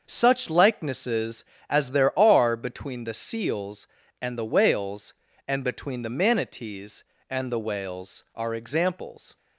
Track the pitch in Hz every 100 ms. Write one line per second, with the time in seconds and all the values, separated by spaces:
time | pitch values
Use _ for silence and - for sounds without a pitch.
0 | - - 240 247 - 165 202 - 151 131
1 | 127 113 113 113 - _ _ 143 127 139
2 | 135 - 220 160 120 117 123 - 143 123
3 | 113 - - 226 175 107 98 104 - _
4 | _ _ 123 120 110 160 214 113 98 101
5 | - _ _ _ - 139 127 - 143 123
6 | 117 131 208 226 127 - 113 98 101 -
7 | _ _ _ 131 131 117 107 104 95 92
8 | 92 - _ - 117 113 120 156 180 180
9 | 80 53 - - _